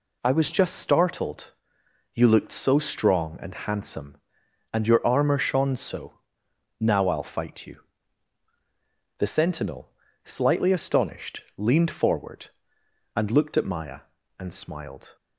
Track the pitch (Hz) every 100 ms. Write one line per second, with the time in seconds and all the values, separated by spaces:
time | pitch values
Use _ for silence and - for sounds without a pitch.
0 | _ _ 127 147 156 - 180 - - 147
1 | 175 - 78 - - _ _ _ _ _
2 | _ 117 120 107 - - - 143 147 -
3 | 107 90 80 80 87 - - 104 - -
4 | 71 71 _ _ _ _ _ 113 107 117
5 | 120 127 147 139 - 135 139 131 - 82
6 | 69 _ _ _ _ _ _ _ 110 101
7 | 95 78 - - 82 - - - _ _
8 | _ _ _ _ _ _ _ _ _ _
9 | _ _ 104 - 170 - 95 65 - _
10 | _ _ - - 127 - 185 185 - 139
11 | 101 - - - - - 107 151 165 -
12 | 110 80 - - - _ _ _ _ _
13 | _ - 107 127 151 - 98 87 76 69
14 | _ _ _ - 92 - - 76 71 67
15 | - - _